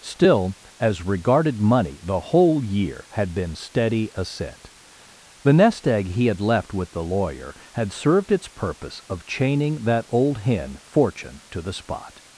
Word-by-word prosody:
Still, 95 +1 +3 0.2
as 105 -7 0
regarded 120 - +2
money, 105 - +2
the 95 +2 -2
whole 160 -5 +5
year 100 -2 -4
had 90 -5 -3
been 90 -4 -4
steady 110 +5 -1
ascent. 95 -2 -9 0.7
The 140 - +6
nest 205 +1 +5
egg 105 -7 +1
he 120 +7 0
had 105 -4 0
left 110 +1 0
with 90 -3 -5
the 85 - -6
lawyer 85 -7 -4 0.2
had 110 -5 -4
served 190 - +2
its 195 -3 +1
purpose - - -9
of 90 -3 -8
chaining 145 -1 -1
that 115 -1 +1
old 130 +3 +1
hen, 95 - -3
Fortune, - - -1
to - - -8
the - - -8
spot. - - -11
110 Hz, 160 wpm, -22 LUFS, 95-135 Hz, 0.7 s, The